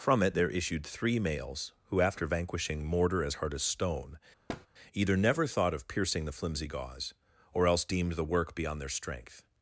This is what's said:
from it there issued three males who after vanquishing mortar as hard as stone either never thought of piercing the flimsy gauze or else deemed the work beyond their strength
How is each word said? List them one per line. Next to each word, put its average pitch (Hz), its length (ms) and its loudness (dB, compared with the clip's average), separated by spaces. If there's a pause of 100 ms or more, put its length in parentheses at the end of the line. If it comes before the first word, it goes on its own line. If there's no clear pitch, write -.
from 123 220 4
it 95 100 4
there 85 160 4
issued 85 340 -2
three 117 360 -2
males 69 540 -4 (180)
who 92 100 4
after 90 240 2
vanquishing 82 580 -2
mortar 87 400 2
as 71 120 -2
hard 78 180 -2
as 69 80 -4
stone 71 560 -4 (760)
either 98 240 2
never 135 300 4
thought 90 260 2
of 73 140 -8
piercing 90 380 -2
the 76 80 -4
flimsy 80 340 -4
gauze 65 480 -8 (380)
or 90 160 4
else 87 160 4
deemed 87 300 0
the 80 100 0
work 82 280 0
beyond 76 280 -4
their 65 80 -6
strength - 560 -10 (160)